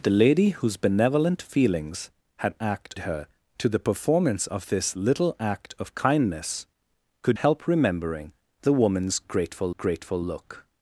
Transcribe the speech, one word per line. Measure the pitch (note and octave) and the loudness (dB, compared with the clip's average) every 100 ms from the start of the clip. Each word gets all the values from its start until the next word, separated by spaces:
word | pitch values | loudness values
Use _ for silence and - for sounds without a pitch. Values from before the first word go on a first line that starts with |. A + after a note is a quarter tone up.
The | G#2 | 2
lady | G2+ A#2 D#3 G3+ | 4 6 6 2
whose | E3 A#2 G2 | 0 -4 -2
benevolent | G2+ G2 A#2+ D3 E3 F3+ | 0 2 2 2 0 -2
feelings | - C#3+ B2 E2+ D2+ F2 - _ _ - | -4 2 2 0 -6 -12 -14 _ _ -6
had | G#2 - | -6 -4
act | A2 G2+ - - | -4 -4 -8 -10
her | F#2+ D#2 D2 _ _ - | -6 -6 -8 _ _ -4
to | B2 | -2
the | G#2 | 0
performance | - G2+ - E3 E3+ G2 - | -2 -2 0 2 2 -2 -4
of | F#2+ - | -8 -4
this | G2 - F#2 | -4 -2 -2
little | G#2 C#3+ F3 - | 0 0 -2 -2
act | G#2+ G2 - - | -4 -4 -10 -12
of | F#2+ | -12
kindness, | - C3 D3+ A#2 D#2+ - - - _ _ _ _ _ | -2 2 2 0 -2 -8 -10 -14 _ _ _ _ _
could | - | -2
help | A2 D3 D3+ | 2 2 0
remembering | - E3+ A#2 F2 E2 D#2+ D2+ _ _ _ | 0 2 2 0 -4 -6 -10 _ _ _
the | C#3+ | 2
woman's | C#3+ G#2+ F#2+ F#2 - | 4 4 4 0 -4
grateful | - G2+ E2+ - F#2 | -2 -2 -2 -4 -6
grateful | F2+ G2 E2 - F#2 | -2 -2 -4 -4 -4
look. | F2 D#2 _ - _ _ | -4 -8 _ -20 _ _